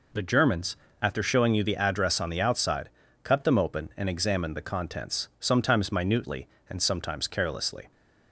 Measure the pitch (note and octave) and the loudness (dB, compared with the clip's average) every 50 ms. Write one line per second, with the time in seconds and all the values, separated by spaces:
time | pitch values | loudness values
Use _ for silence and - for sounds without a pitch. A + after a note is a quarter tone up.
0 | _ _ - G#2+ F#2 - A#2 C3 D#3+ C3+ F2+ F2 F2+ - - _ _ _ _ _ | _ _ -6 -6 -2 2 4 4 6 4 2 0 -4 -8 -10 _ _ _ _ _
1 | G#2+ G#2 - A2 G2+ - - B2+ A#2+ A#2 A2 G#2+ G2+ G#2+ G2+ - G2+ G2 F#2+ G2+ | -2 0 0 0 -2 2 4 4 4 6 4 4 2 0 0 0 0 0 2 2
2 | F#2+ F2 - - F2 E2+ E2+ F2 G2 A#2+ A#2+ - - - D#2 C#2 - - _ _ | 0 0 0 -2 -2 -2 -2 0 0 0 0 0 0 -2 -2 -2 -4 -10 _ _
3 | _ _ _ _ _ - C#3 C#3 - D#3+ C#3 G#2 F2 D#2 - D#2 D#2+ - - - | _ _ _ _ _ 0 0 2 4 4 4 4 2 0 -2 -6 -8 -8 -8 -6
4 | G2+ F#2+ F2+ E2 F2+ G#2+ G2 F2+ E2+ D#2+ D2+ D2+ - - G#2 F#2 F2 D#2 - - | -4 -4 -2 -2 0 0 0 0 -2 -2 -6 -8 -6 -6 -4 -4 -4 -6 -8 -10
5 | A1 - - - - - _ _ - - B2+ B2 A2+ - B2 A2 G2 - G2+ F2+ | -8 -6 -8 -8 -8 -10 _ _ -2 2 2 2 4 4 2 2 2 0 0 0
6 | F2+ G2 A2 A#2+ F#2+ - D2 C2 B1+ _ _ _ _ _ - F#2 - - G2 F2 | 2 2 0 0 0 -4 -8 -8 -8 _ _ _ _ _ -6 -4 -2 -2 -2 -2
7 | - E2 D2+ D2 - - - - F#2 D#2+ C2+ - - - - G1+ - - _ _ | -4 -6 -6 -6 -6 -6 -2 -2 -2 -2 -2 -4 -6 -6 -8 -8 -16 -18 _ _
8 | _ _ _ _ _ _ | _ _ _ _ _ _